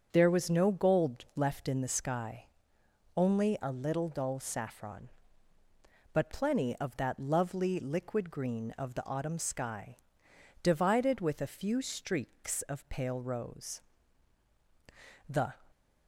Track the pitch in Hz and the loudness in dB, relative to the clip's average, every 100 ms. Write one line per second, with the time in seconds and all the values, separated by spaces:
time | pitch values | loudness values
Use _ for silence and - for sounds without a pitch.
0 | _ 170 175 175 165 165 196 180 185 190 | _ 6 6 6 4 4 4 6 6 6
1 | 156 120 - - 143 - - 131 127 - | 4 -2 -10 0 0 0 -2 -2 0 -2
2 | - 123 110 120 - _ _ _ _ _ | -2 -6 -6 -10 -18 _ _ _ _ _
3 | _ - 185 196 208 214 139 127 143 165 | _ 2 4 4 2 0 -4 -4 -2 -2
4 | 165 147 131 131 - 127 110 - 104 104 | -2 -2 -4 -4 -6 -6 -6 -10 -12 -12
5 | 123 - _ - _ _ _ _ - _ | -16 -20 _ -20 _ _ _ _ -20 _
6 | - 160 - - 285 262 123 - 139 - | -2 0 0 -2 2 2 0 -2 -4 -2
7 | 131 - 135 160 185 190 185 185 139 165 | -2 -2 2 2 2 0 -2 -2 -2 -4
8 | - 214 175 151 127 113 113 - 131 123 | -2 -4 -2 -4 -4 -4 -6 -6 -6 -6
9 | - 135 156 165 - - 123 107 95 - | -4 -4 -4 -4 -4 -4 -6 -6 -12 -20
10 | _ _ _ - - - 175 151 185 233 | _ _ _ -20 -20 -2 2 4 4 4
11 | 262 254 165 147 139 - 196 247 262 - | 2 2 0 -2 -6 -4 -2 -2 -2 -10
12 | - 170 - _ - - - 143 _ - | -2 -2 -2 _ -6 -6 -4 -8 _ -4
13 | 127 127 123 123 - - - - _ _ | -2 -4 -4 -4 -6 -10 -12 -12 _ _
14 | _ _ _ _ _ _ _ _ - - | _ _ _ _ _ _ _ _ -20 -20
15 | - - - 143 131 - - _ _ _ | -20 -20 -4 -2 -2 -6 -20 _ _ _